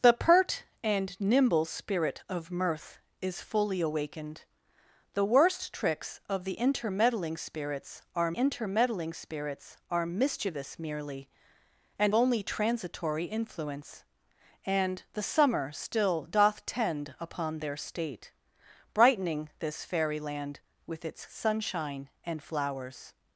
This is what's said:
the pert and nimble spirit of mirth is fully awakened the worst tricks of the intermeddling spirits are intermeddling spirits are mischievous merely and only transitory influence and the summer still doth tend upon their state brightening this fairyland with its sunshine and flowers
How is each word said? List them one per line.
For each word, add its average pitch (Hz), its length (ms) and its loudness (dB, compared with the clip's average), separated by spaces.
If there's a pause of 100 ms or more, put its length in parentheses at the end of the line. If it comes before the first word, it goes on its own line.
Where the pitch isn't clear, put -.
the 240 120 10
pert 359 500 4 (180)
and 196 400 0
nimble 202 440 4
spirit - 640 -4
of 170 220 -6
mirth 175 480 -2 (240)
is 185 220 -4
fully 208 380 0
awakened 151 640 -4 (680)
the 202 100 2
worst 262 480 4
tricks - 560 -2
of 190 160 -2
the 190 120 -4
intermeddling 214 840 0
spirits - 640 -6 (140)
are 170 180 0
intermeddling 208 800 0
spirits - 640 -8 (140)
are 170 160 0
mischievous 175 720 -4
merely 147 480 -6 (720)
and 208 140 4
only 240 300 4
transitory 185 800 -2
influence 151 800 -6 (600)
and 190 380 0 (100)
the 208 80 -4
summer 185 500 2
still 190 540 0
doth 208 400 4
tend 156 520 -2
upon 160 420 -4
their 147 180 -4
state - 560 -8 (580)
brightening 190 560 4 (120)
this - 260 -6
fairyland 151 760 -2 (260)
with 165 200 -8
its - 280 -10
sunshine 160 760 -4 (160)
and 160 180 -4
flowers 139 720 -6 (220)